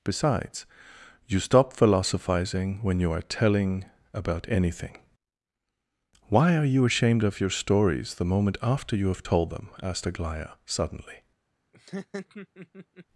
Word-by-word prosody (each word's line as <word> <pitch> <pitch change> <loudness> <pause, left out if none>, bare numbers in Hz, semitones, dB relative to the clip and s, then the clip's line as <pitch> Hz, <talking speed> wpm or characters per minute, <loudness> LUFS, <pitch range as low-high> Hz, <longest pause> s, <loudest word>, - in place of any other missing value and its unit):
Besides, - - -2 0.6
you 95 - 0
stop 130 +6 +5
philosophizing 95 -2 +1
when 95 -3 0
you 90 -2 0
are 80 +2 -3
telling 100 -3 0 0.3
about - - -5
anything." 90 -1 -2 1.3
"Why 170 +2 +5
are 155 -2 +2
you 135 -2 +3
ashamed 115 -1 +3
of 100 -1 -1
your 95 - 0
stories 100 -8 +1
the - - -4
moment 100 +2 0
after 130 -1 -2
you 100 -2 -1
have 95 0 -4
told 85 -2 0
them?" 85 - -12
asked 95 -2 -5
Aglaya, 80 -3 -7
suddenly. - - -6
95 Hz, 125 wpm, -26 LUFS, 90-115 Hz, 1.3 s, stop